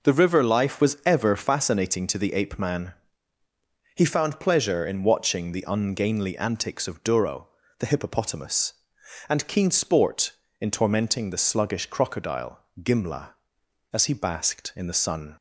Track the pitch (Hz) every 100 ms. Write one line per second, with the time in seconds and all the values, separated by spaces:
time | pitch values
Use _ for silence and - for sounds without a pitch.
0 | - 139 180 165 120 113 135 - 143 -
1 | 175 160 107 101 - 139 - 104 92 92
2 | 90 95 98 95 98 - 92 90 90 -
3 | _ _ _ _ _ _ _ _ _ -
4 | 160 175 156 143 - 170 101 87 82 98
5 | 98 - - 92 87 90 82 101 101 95
6 | 104 110 95 - 110 113 - - - 82
7 | 110 117 92 67 - _ _ _ 131 147
8 | - - 107 80 69 - - _ _ _
9 | - - - 151 - - 190 - - 165
10 | 92 - - _ _ _ 107 - 110 110
11 | 113 - 101 87 - 110 104 95 - -
12 | 131 - 85 65 62 - _ - 87 120
13 | 87 69 69 _ _ _ _ _ _ -
14 | - 135 95 82 - - - - 90 -
15 | - 80 76 78